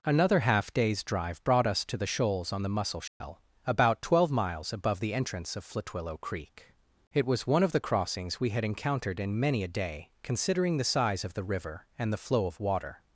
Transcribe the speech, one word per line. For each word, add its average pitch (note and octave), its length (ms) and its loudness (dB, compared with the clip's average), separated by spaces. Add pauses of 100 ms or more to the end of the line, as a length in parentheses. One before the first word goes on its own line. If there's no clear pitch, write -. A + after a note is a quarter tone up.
Another E3+ 360 4
half A2 340 2
day's A2 300 0
drive F2 400 -4
brought B2 240 4
us G2+ 180 0
to - 100 -6
the G2 120 -4
shoals G2 440 0
on G2 120 -2
the G2 60 -2
Musselshell, G2+ 720 -6 (280)
about A#2 340 4
twelve E3+ 300 4
miles F2+ 420 -2
above G2+ 260 0
the G#2+ 140 -2
entrance G#2 420 -4
of G2+ 80 -8
Flatwillow E2 560 -6
Creek. - 540 -10 (400)
It C3+ 140 2
was B2+ 180 0
one D3 160 4
of F#3+ 100 4
the D3+ 140 0
crossings F2+ 540 -2
we B2+ 100 0
had A2 160 -2
encountered G#2+ 540 -2
in G2+ 200 -2
many C3 240 2
a F2+ 40 -4
day, E2+ 420 -6 (140)
considering F3 540 0
the C3 60 0
size A2+ 400 0
of F2+ 120 -8
the G2+ 80 -2
river F2 420 -4 (140)
and A2+ 120 0
the G#2 120 -4
flow A2 240 2
of E2 120 -6
water. G2 440 -4 (120)